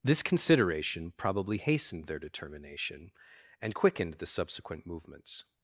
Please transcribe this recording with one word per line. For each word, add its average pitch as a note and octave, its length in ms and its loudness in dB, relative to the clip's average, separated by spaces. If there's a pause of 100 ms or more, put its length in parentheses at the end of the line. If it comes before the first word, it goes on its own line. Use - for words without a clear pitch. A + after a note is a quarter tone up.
This C3+ 200 4
consideration F2 960 4
probably G2+ 400 0
hastened G2+ 500 -2
their D#2 140 -6
determination, D2 880 -12 (500)
and A2 160 -6
quickened F2+ 420 2
the - 100 -8
subsequent - 600 -4
movements. E2 600 -10 (200)